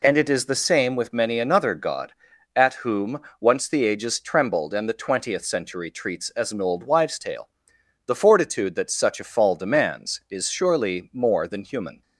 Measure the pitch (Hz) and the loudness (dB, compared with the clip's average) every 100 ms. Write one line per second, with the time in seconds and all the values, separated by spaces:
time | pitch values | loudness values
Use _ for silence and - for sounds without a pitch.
0 | 139 147 147 135 - 131 - 160 127 127 | 6 4 2 0 0 -2 2 2 2 -2
1 | 113 117 113 117 123 190 135 82 85 67 | -4 0 0 0 2 2 2 -2 -4 -6
2 | 65 _ _ _ _ 127 131 - 120 101 | -8 _ _ _ _ 2 4 2 -4 -2
3 | 104 147 - _ 110 135 - 151 110 104 | -2 -6 -12 _ 2 4 0 0 2 0
4 | 117 - - 165 127 87 78 101 110 - | -4 -6 0 0 2 -2 -2 -4 -4 -6
5 | - 127 123 92 - 90 80 90 82 - | -2 -2 -2 -6 -4 -6 -6 -10 -10 -8
6 | 104 87 - - 110 107 92 87 113 160 | -8 -8 -8 -6 -6 -2 -2 -2 0 2
7 | 160 - - 62 - _ _ _ _ _ | 2 -4 -10 -10 -14 _ _ _ _ _
8 | - 123 208 208 156 - 98 87 92 - | -4 4 6 6 4 -2 -2 -2 -4 0
9 | 110 - 98 - 104 82 92 147 101 64 | -2 -2 -6 2 2 2 0 0 0 -4
10 | 50 - _ 95 - - 180 165 107 90 | -10 -10 _ -8 -6 0 0 2 0 -4
11 | - 127 120 92 85 101 - 131 80 57 | -8 -2 2 2 -2 -8 -8 -8 -8 -12
12 | _ | _